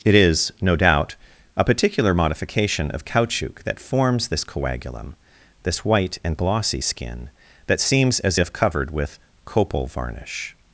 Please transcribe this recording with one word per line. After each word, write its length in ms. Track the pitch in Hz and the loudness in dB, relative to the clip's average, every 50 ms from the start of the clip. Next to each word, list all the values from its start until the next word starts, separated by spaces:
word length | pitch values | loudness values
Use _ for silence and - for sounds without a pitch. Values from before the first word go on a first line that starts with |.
| - | 4
It 120 | 110 101 | 6 8
is, 360 | 104 98 87 82 80 - - - _ | 8 8 8 6 2 -2 -6 -6 _
no 140 | 92 92 87 | 0 2 2
doubt, 400 | 78 95 87 78 73 73 - - - - - - - - _ _ | 4 4 4 4 4 0 -4 -8 -20 -20 -20 -20 -20 -20 _ _
a 80 | - | 0
particular 520 | 95 - 120 - - 202 - - 117 98 90 | 2 2 2 2 2 0 2 2 2 4 4
modification 800 | 87 82 78 78 - - - - 113 104 104 - - 78 71 | 4 2 2 0 -4 -8 -4 -2 -2 0 0 0 -2 -4 -4
of 140 | - 71 - | -4 -8 -10
caoutchouc 580 | - - 117 117 117 - - - - - - - | -2 0 0 0 0 -4 -6 -6 -8 -10 -10 -8
that 160 | 107 104 - | -8 -8 -8
forms 500 | - - - 131 131 127 123 120 - - | -6 -4 0 0 2 2 0 -2 -2 -4
this 160 | 80 78 - | -4 -6 -6
coagulum, 720 | - - - 69 65 62 58 - 65 62 55 55 64 - _ _ _ _ _ - _ _ _ - | -6 -6 -4 -4 -4 -4 -6 -8 -10 -12 -10 -12 -14 -16 _ _ _ _ _ -20 _ _ _ -6
this 200 | 90 - - - | -6 -6 -2 0
white 360 | 104 110 101 92 - - - - | 2 2 2 2 -2 -6 -4 -4
and 140 | 85 78 | -4 -2
glossy 440 | - 87 92 104 110 107 - - 67 | 0 0 -2 0 -2 -2 -4 -6 -4
skin, 500 | 67 - - - - 60 60 60 58 58 _ _ _ - - _ _ | -6 -6 -6 -8 -10 -10 -10 -12 -12 -14 _ _ _ -20 -20 _ _
that 140 | - 92 87 | -2 -2 0
seems 400 | - - 135 135 131 127 - - | 2 0 2 2 4 2 2 0
as 180 | - 98 90 | 0 0 2
if 160 | - 87 - | 2 0 0
covered 400 | - - 117 101 71 73 67 71 | 0 0 0 0 2 -2 -4 -2
with 280 | 73 76 71 - - - _ _ _ _ _ | -2 -4 -4 -4 -6 -18 _ _ _ _ _
copal 420 | - - 110 101 - - 71 65 | -2 0 0 0 0 -2 -4 -4
varnish. 680 | 64 - 65 62 60 55 58 - - - - - - - _ _ _ | -4 -6 -8 -8 -6 -8 -12 -12 -12 -12 -12 -12 -14 -16 _ _ _